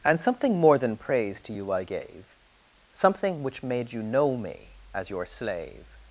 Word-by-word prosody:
And 155 +2 +5
something 245 - +2
more 155 -4 +8
than 120 -4 -1
praise 105 -2 -1
to 110 - -10
you 100 -2 -5
I 95 0 0
gave, 95 - -10 0.5
Something 190 -3 +2
which 135 -1 -6
made 125 -2 -3
you 115 -2 -6
know 130 +4 +2
me 115 - -11
as - - -6
your - - -5
slave. - - -8
130 Hz, 175 wpm, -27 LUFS, 110-160 Hz, 0.5 s, more